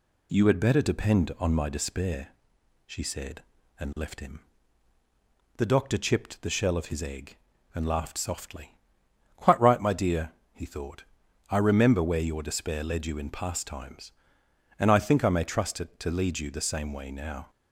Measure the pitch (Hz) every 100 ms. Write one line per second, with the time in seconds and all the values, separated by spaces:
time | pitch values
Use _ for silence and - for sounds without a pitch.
0 | _ _ _ 95 104 95 110 139 101 87
1 | 104 107 82 - 82 80 73 71 - -
2 | 92 71 69 _ _ _ _ _ _ -
3 | - - 69 76 _ _ _ _ 71 71
4 | 76 - - 73 _ _ _ _ _ _
5 | _ _ _ _ _ - 107 131 - 101
6 | - 113 - - 87 - 95 87 - 73
7 | 73 69 69 - _ _ _ 85 80 80
8 | 76 - - 87 - 82 - _ _ _
9 | _ _ _ _ - 127 120 120 104 92
10 | 92 82 80 _ _ _ 82 76 69 -
11 | - _ _ _ _ 101 104 104 120 104
12 | 85 82 82 78 76 - - 76 78 85
13 | 78 73 71 - 90 82 - 71 64 -
14 | - _ _ _ _ _ _ _ 104 104
15 | - 147 107 90 82 - 95 - 85 _
16 | 85 85 95 78 73 73 - 80 73 69
17 | 67 69 76 69 - _ _